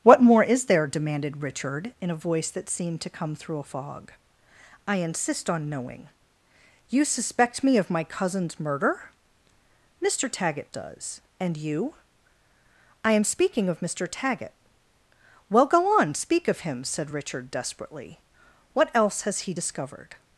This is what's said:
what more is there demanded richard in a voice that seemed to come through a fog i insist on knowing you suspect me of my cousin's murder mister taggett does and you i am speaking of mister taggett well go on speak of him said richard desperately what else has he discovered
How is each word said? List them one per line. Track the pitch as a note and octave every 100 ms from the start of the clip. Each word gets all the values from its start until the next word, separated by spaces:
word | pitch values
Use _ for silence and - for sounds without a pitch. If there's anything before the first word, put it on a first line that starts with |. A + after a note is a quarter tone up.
what | A3+ -
more | A#3+ A3+
is | G3+ B3+
there | - F3 D3+
demanded | D#3 D3+ D3 D3 C#3+
richard | C#3+ - C3+ C#3 A3 -
in | F3+
a | D#3+
voice | E3+ D#3+ D#3
that | F#3 -
seemed | - F3 E3
to | -
come | - D#3+
through | D3+ - D#3
a | C#3
fog | C#3 C#3+ C#3 - - _ _ _ - - - -
i | G3
insist | E3 D#3+ - D4 -
on | E3+ D3
knowing | C#3+ B2 - - _ _ _ _ _ _ _ _
you | B3+
suspect | D4 - - - A#3+ -
me | C4+ B3
of | F3
my | E3+
cousin's | D#3+ - F#3 F#3+ E3+ -
murder | D3+ C#3 A3 F#4+ - _ _ _ _ _ _ _ _ _
mister | G4 - C4
taggett | - F3 C#3+ -
does | - - - - - _ _
and | F3+ D#3
you | D3+ D3+ B3+ - _ _ _ _ _ _ _ _ _ _
i | A3
am | G#3+
speaking | G#3 - B3+ - F#3
of | D#3+
mister | F3 - F3
taggett | - C4+ G#3 - _ _ _ _ _ _ _ _ _ _
well | G#3+ C#4
go | E4+ F#4+ G#4+
on | G3
speak | G#3 - E4+ -
of | F3+
him | E3+ B2
said | B2+ - D3+
richard | D3+ - C#3 B2+
desperately | C3 - - - D3 F#2+ - _ _ _ _ _
what | B3+ D#4
else | A#3+ G#3+ -
has | G#3 -
he | -
discovered | E3+ - - C3+ - - - _